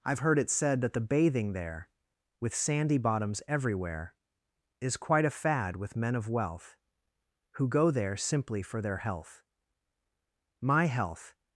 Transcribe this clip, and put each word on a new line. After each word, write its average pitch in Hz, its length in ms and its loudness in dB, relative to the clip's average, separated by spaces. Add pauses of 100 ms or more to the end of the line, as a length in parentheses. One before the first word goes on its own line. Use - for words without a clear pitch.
I've 135 160 -2
heard 151 200 4
it 120 100 0
said 139 320 2
that 120 120 0
the 113 140 0
bathing 131 460 2
there, 85 360 -6 (500)
With 117 160 -2
sandy 151 420 2
bottoms 107 500 0
everywhere, 92 680 -2 (640)
Is 127 180 -4
quite 156 280 2
a 147 40 2
fad 127 460 -2
with 98 200 -8
men 117 200 0
of 113 140 -4
wealth, 101 460 -4 (800)
Who 135 140 0
go 147 240 4
there 101 260 0
simply 120 460 -2
for 113 180 -6
their 101 160 -2
health." 90 460 -6 (1160)
"My 143 260 2
health 117 500 -4 (200)